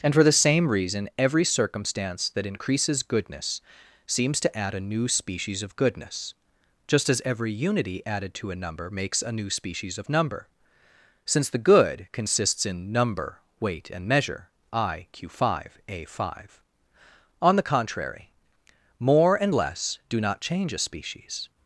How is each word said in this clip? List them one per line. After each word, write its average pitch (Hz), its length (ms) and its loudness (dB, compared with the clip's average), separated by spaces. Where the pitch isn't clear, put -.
And 143 100 4
for 156 100 8
the 151 80 8
same 156 360 4
reason, 101 500 0
every 143 280 2
circumstance 101 880 -2
that 101 120 -2
increases 131 580 -2
goodness, - 580 -4
seems 127 340 0
to - 160 0
add 101 160 -2
a 95 60 -4
new 107 280 -2
species 98 560 -4
of 98 120 -12
goodness: - 580 -2
just 143 200 2
as 127 160 2
every 113 280 -2
unity 107 520 -2
added 101 300 -4
to - 160 -8
a 90 60 -4
number 85 340 -8
makes 98 320 -2
a 117 100 -6
new 104 200 -4
species 90 480 -6
of - 100 -10
number; 151 380 -2
since - 260 0
the 127 100 -2
good 110 540 6
consists - 520 -2
in 95 280 -6
"number, 107 460 -2
weight, 92 320 -4
and 92 160 -8
measure" 131 420 0
(I, 90 400 -4
Q. - 160 -14
Five, - 600 -4
A. 87 160 -10
Five). - 560 -10
On 185 160 6
the 190 120 0
contrary, 110 600 -2
More 156 340 6
and 202 180 2
less 92 480 0
do 117 120 0
not 101 200 -2
change 175 320 -2
a 78 60 -6
species. - 680 -8